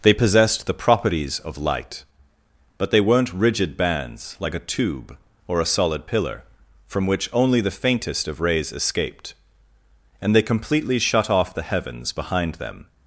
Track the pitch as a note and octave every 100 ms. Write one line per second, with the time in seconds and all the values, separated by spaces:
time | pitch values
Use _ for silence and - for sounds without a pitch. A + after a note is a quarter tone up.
0 | G#2+ G#2+ A#2 G#2+ A2 - - F2+ - A2+
1 | G#2+ E2+ C#2 - D#2+ C#2+ D2 B1+ - -
2 | - _ _ _ _ _ _ _ F#2+ A2
3 | G2+ B2 B2+ F#2 A2+ A2 F2 D2 F2+ D#2
4 | B1+ A1 - - E2+ E2+ - - A2+ C2+
5 | A1+ - _ _ - F2 E2 - F2 D#2
6 | - A2+ D2+ G#1+ - - _ _ _ G2+
7 | F#2+ F#2+ - A#2+ C3 B2 G2 - B2+ A#2+
8 | - - - D2 E2+ E2 D2 C#2+ - -
9 | C#2+ - - - _ _ _ _ _ _
10 | _ _ G#2 A2 G#2+ A2 - D3+ C#3 B2+
11 | - A2+ G#2 F#2+ E2+ - - F#2 B1+ A#1+
12 | A#1+ - D2 F#2 E2+ D#2 A#1 G1+ - _